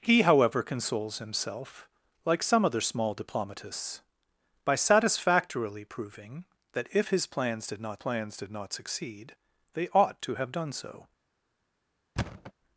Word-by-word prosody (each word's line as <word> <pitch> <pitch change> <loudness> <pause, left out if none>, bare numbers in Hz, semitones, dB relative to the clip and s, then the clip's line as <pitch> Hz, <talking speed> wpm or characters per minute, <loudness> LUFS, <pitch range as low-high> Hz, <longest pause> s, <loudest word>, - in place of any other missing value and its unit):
He 235 -1 +7
however 135 - +6
consoles 110 -4 -3
himself, 110 -2 -6 0.4
like 165 0 +2
some 230 -4 +5
other 115 -11 +1
small 110 -1 0
diplomatists, - - -7 0.6
by 140 - +4
satisfactorily 175 - +4
proving 110 - -12 0.3
that - - -3
if 205 +2 +2
his 185 -4 +2
plans 115 -5 -3
did 105 - -7
not 110 -2 -9
plans 110 -3 -5
did 100 - -10
not 105 -2 -10
succeed, 110 -1 -7 0.4
they 170 +2 -3
ought 200 0 +4
to - - -4
have 130 -1 -4
done 160 -5 -4
so. - - -10
120 Hz, 130 wpm, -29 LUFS, 110-175 Hz, 0.6 s, He